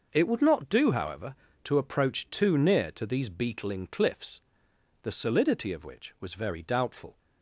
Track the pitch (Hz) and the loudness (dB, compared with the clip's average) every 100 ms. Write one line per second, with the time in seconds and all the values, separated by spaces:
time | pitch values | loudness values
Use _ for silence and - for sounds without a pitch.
0 | _ 147 175 233 294 311 - 220 285 120 | _ 0 2 4 4 4 2 2 4 2
1 | 76 71 123 - _ _ - 143 139 - | -2 -6 -10 -14 _ _ 0 0 2 0
2 | 135 - - - 208 147 160 185 82 - | 0 0 -6 0 2 4 4 4 0 -6
3 | 107 131 120 87 120 110 101 95 92 - | -4 -4 -4 -4 -6 -4 -6 -6 -8 0
4 | 185 - - - _ _ _ _ _ _ | 0 0 -14 -16 _ _ _ _ _ _
5 | 110 - 120 131 277 240 107 82 73 64 | -8 -4 0 2 2 0 -2 -6 -10 -16
6 | - _ 92 - 107 82 80 120 123 - | -20 _ -12 -6 -6 -6 -2 0 0 -6
7 | - _ _ _ | -18 _ _ _